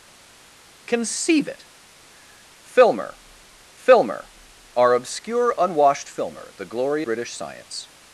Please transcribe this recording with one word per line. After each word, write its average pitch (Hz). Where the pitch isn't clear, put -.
Conceive 240
it! -
Filmer 135
filmer! 160
Our 123
obscure 233
unwashed 147
Filmer, 87
the 98
Glory 135
British 117
science! -